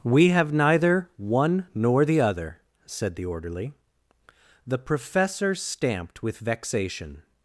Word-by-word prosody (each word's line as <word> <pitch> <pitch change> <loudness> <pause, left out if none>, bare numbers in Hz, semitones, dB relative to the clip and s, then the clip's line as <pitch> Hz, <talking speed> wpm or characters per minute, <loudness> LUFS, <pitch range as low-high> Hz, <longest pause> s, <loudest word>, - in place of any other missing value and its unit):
"We 140 +9 +7
have 170 -4 +3
neither 165 +5 +4
one 140 - 0
nor 120 +6 +3
the 160 0 +3
other," 85 - -1 0.3
said 85 - -5
the 90 - -7
orderly. 85 - -8 1.0
The 130 0 -1
professor 190 +9 -1
stamped 120 - -4
with 110 - -5
vexation. 95 -9 -5
130 Hz, 120 wpm, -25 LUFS, -, 1.0 s, We